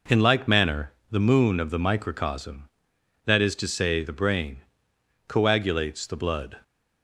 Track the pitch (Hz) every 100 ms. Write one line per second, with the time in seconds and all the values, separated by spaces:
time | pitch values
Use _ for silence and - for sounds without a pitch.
0 | - 117 110 131 127 104 90 73 73 _
1 | _ 107 104 135 117 90 80 85 92 107
2 | - 80 76 71 73 69 69 _ _ _
3 | _ _ - 107 101 - 92 - 90 82
4 | 80 76 98 95 73 67 _ _ _ _
5 | _ _ - 113 107 107 95 80 78 73
6 | - 85 87 78 67 67 _ _ _ _